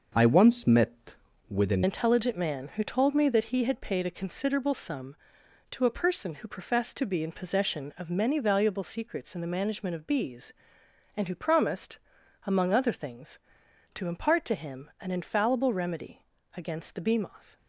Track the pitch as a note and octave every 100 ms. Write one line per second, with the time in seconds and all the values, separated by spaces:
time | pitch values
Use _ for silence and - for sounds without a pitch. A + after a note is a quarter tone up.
0 | _ - A#2+ D3+ A3+ A#3 - A#2 A2 -
1 | - - _ _ _ G2 G2 F#2+ F#3 -
2 | A#3 A#3+ B3 - E3+ C#3 C3+ - G#3 -
3 | C#4 C#4+ D4 A3 - B3+ A#3+ C4 - F#3
4 | F3 - F#3+ - C#4 C#4 C4+ C#4 - C#3
5 | C3 C#3+ _ _ _ _ _ - B3 -
6 | F4+ F4+ F3 D3 G#3 - - A#3+ A#3 -
7 | A3 F3 D#3+ - F3 G3 G3+ D#3 C#3 -
8 | E3 F3 A#3 D4+ G#3+ G3 G#3+ G3 F#3 -
9 | A3+ C#3 - F3 E3+ F3 G3+ G3+ F#3 E3+
10 | D#3 F#3+ D#3 B2 - - _ _ _ _
11 | _ - F3+ F3+ - D#4+ F3+ F#3 - -
12 | _ _ _ _ - F#3+ F3+ G#3+ B3+ -
13 | C3+ A#2+ D3 - _ _ _ _ _ -
14 | F3 E3+ - E4 - F#3+ D3+ C3 D3+ _
15 | F#3 F3+ - G#3 A3 B3+ C4 F#3 F3 E3
16 | - - _ _ _ - E3 D#3+ - -
17 | F3 A3+ G3 - - _